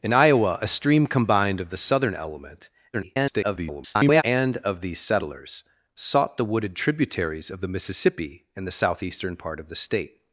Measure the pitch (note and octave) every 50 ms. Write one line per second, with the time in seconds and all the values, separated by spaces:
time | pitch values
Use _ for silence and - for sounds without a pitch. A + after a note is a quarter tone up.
0 | - A2 A#2 B2+ D3+ D#3 C#3+ A#2+ G#2+ F#2+ E2+ - A2 G2+ - - - C#3+ D3+ D3+
1 | D3+ - - C3 A#2 G#2 G#2+ G2+ G2+ G2+ G2 F#2 F#2 E2+ F#2 F2+ - - C3+ C3+
2 | C3+ A2 F#2 D#2+ D#2 D#2 D#2 D2 C#2+ C#2 D2+ _ - - _ _ _ _ - A2
3 | F#2+ F#2 _ C3 C#3 C#3 _ A2 F#2+ G#2 G2 F2 E2+ D#2 D2 C#2+ C2 - - G#2+
4 | C3+ C#3+ D3+ D#3 D3+ A#2 B2 B2+ C3 C3 A#2+ - - G2+ F#2+ F2 F#2 F2+ E2+ -
5 | - - A2 G2 E2+ D2+ C2+ - - - - - _ _ _ _ _ _ _ -
6 | - - - C#3+ D3 - - - A#2+ G#2 A2 A2 G#2+ G2 F2+ - - D3 D3+ D#3
7 | C#3+ - - - F2 D#2+ D#2 D#2+ D#2 - F#2+ F#2 F#2+ F#2 F#2 F#2+ - - F#2+ -
8 | - F#3 - - E2 C#2+ C#2 - _ _ _ G2+ F#2+ F#2 - - A2 F#2 E2+ -
9 | F#2+ F#2 - - - F#2 F2 - - E2 D#2+ D#2 D#2 D#2+ E2 - - - - G#2
10 | D#2+ - _ _ _ _